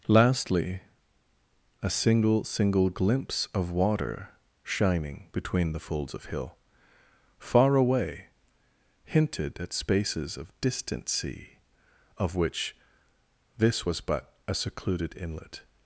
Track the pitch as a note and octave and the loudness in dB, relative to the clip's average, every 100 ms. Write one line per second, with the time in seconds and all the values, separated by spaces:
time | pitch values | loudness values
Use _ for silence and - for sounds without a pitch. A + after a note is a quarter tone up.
0 | - A2 A#2+ C3 - F#2 F2 F#2+ - _ | 6 6 6 2 0 0 0 -8 -12 _
1 | _ _ _ _ _ _ _ _ G2 - | _ _ _ _ _ _ _ _ -4 0
2 | A2+ A2+ A2 A2 - - G2+ G2 F#2 - | 2 4 4 2 0 0 2 4 2 2
3 | F#2 C3 - - - G2+ F2 F2 G2 G#2 | 2 2 -2 -6 -4 -2 -2 0 2 0
4 | B1 G#1+ - _ _ _ - - G2 F2 | -4 -6 -12 _ _ _ -10 0 2 2
5 | D2 C#2 - F#2 - F2+ E2 D#2 - D#2 | -2 -10 -8 -6 -2 0 0 -2 -4 -4
6 | C#2+ - - D#2 B1+ - _ _ _ _ | -4 -8 -8 -8 -8 -12 _ _ _ _
7 | _ _ _ _ - A#2+ C3+ C#3 B2+ B2+ | _ _ _ _ 2 4 6 4 4 2
8 | E2+ D2 - _ _ _ _ _ _ _ | -2 -6 -16 _ _ _ _ _ _ _
9 | - D#3 D#3 - D2 - F2 - - G2 | 0 0 2 -2 -6 -6 -8 -8 0 0
10 | G#2+ - C#2+ C#2 D2 _ C3 - - A#1 | 0 -6 -8 -10 -14 _ -4 -4 -8 -8
11 | - - D2 - - _ _ _ _ _ | -4 -6 -6 -10 -16 _ _ _ _ _
12 | _ - F#2 F2+ E2 - - - _ _ | _ -4 -2 0 0 -2 -8 -10 _ _
13 | _ _ _ _ _ - A2+ - F2 E2 | _ _ _ _ _ 2 2 2 -4 -4
14 | - C#2+ - _ - F#2+ - - - F2 | -2 -4 -4 _ -6 -6 -6 -6 -4 -2
15 | E2 - E2+ D#2+ - - _ _ | -4 -6 -10 -10 -14 -20 _ _